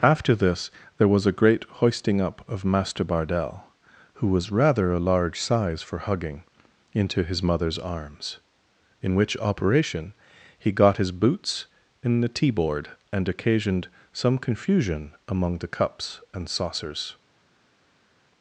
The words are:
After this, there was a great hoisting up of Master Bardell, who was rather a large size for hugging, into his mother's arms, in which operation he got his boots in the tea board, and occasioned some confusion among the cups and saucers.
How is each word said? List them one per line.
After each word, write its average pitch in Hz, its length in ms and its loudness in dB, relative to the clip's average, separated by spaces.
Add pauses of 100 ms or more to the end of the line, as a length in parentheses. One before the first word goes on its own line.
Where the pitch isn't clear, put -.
After 143 300 4
this, 95 380 0 (260)
there 107 100 6
was 101 200 4
a 95 100 2
great 113 260 4
hoisting 113 560 0
up - 300 -4
of 95 160 -8
Master 95 380 0
Bardell, 82 640 -4 (460)
who - 160 -4
was 92 200 0
rather 110 420 2
a 87 80 0
large 87 400 0
size 101 440 -2
for - 160 -10
hugging, 82 440 -6 (480)
into 98 320 0
his 87 200 -4
mother's 85 340 0
arms, 78 640 -10 (640)
in 95 100 0
which 101 240 2
operation 104 800 0 (420)
he - 140 0
got 101 260 6
his 92 140 -2
boots 107 560 -2 (340)
in 120 200 0
the 120 80 -2
tea 147 200 0
board, 78 400 -2 (240)
and 95 160 0
occasioned 104 600 0 (220)
some 127 280 0
confusion 101 760 -2 (140)
among 87 320 -2
the 87 80 -8
cups - 520 -4 (140)
and 87 160 -10
saucers. - 680 -8 (1300)